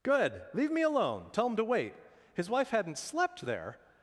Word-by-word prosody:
"Good! 280 +1 +3
Leave 295 +6 +1
me 325 0 +2
alone; 305 -3 +2
tell 220 +3 +2
him 230 -3 -1
to 220 - +3
wait." 245 0 0 0.4
His 175 +1 -2
wife 260 +2 +2
hadn't 170 - 0
slept 360 +2 -1
there! - - -5
260 Hz, 195 wpm, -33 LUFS, 220-310 Hz, 0.4 s, Good